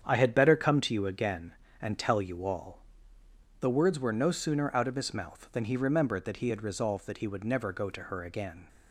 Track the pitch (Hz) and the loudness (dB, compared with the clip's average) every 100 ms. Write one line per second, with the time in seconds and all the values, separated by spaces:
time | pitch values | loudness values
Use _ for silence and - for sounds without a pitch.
0 | - 120 127 113 143 156 - 147 - 110 | 2 4 4 6 6 6 6 2 2 -2
1 | 98 95 107 87 85 - - - 107 104 | -2 -2 -2 -2 -10 -18 -20 -10 -6 -2
2 | - 110 92 87 95 87 - - - - | 2 2 0 -4 -4 -4 -8 -18 -20 -20
3 | - - - - - - 131 127 180 156 | -20 -20 -20 -20 -20 -2 0 4 2 2
4 | 127 110 156 170 - 147 143 127 123 127 | -2 2 0 0 -2 0 0 0 0 -2
5 | - 110 85 - - 123 110 127 135 160 | -4 -6 -8 -14 -8 -6 -2 0 2 2
6 | 135 95 110 104 123 107 104 90 110 101 | 2 0 -4 -4 -4 -2 -6 -2 -2 -2
7 | - 101 110 98 107 127 104 92 98 - | -6 -6 -6 -4 -2 -2 -2 -4 -6 -6
8 | - 92 87 107 98 85 90 - - | -8 -8 -6 -8 -8 -12 -20 -20 -20